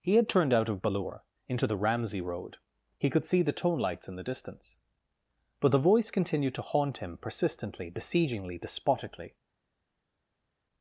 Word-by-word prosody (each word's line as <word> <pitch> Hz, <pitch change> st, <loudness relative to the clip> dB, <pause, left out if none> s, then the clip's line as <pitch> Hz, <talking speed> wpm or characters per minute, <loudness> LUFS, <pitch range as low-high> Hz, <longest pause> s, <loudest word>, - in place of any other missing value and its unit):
He 185 Hz, +4 st, +2 dB
had 230 Hz, -1 st, +6 dB
turned 165 Hz, -9 st, +4 dB
out 115 Hz, -1 st, +4 dB
of 105 Hz, -4 st, -3 dB
Ballure 100 Hz, -2 st, -2 dB, 0.3 s
into 125 Hz, -1 st, +1 dB
the 105 Hz, -, -1 dB
Ramsey 110 Hz, -1 st, 0 dB
Road, 90 Hz, 0 st, -7 dB, 0.4 s
he 140 Hz, -, +2 dB
could 160 Hz, -, +2 dB
see 180 Hz, -1 st, +3 dB
the 145 Hz, -4 st, +1 dB
tone 175 Hz, +1 st, 0 dB
lights -, -, -3 dB
in 95 Hz, -, -9 dB
the 95 Hz, -, -7 dB
distance. 130 Hz, +4 st, -8 dB, 0.8 s
But 140 Hz, -, +4 dB
the 140 Hz, -, +7 dB
voice 215 Hz, -, +5 dB
continued 155 Hz, -, 0 dB
to -, -, -4 dB
haunt 145 Hz, -3 st, 0 dB
him 85 Hz, -2 st, -9 dB
persistently, 90 Hz, -2 st, -3 dB
besiegingly, 100 Hz, -, -1 dB
despotically. -, -, -2 dB
130 Hz, 160 wpm, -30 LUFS, -, 0.8 s, the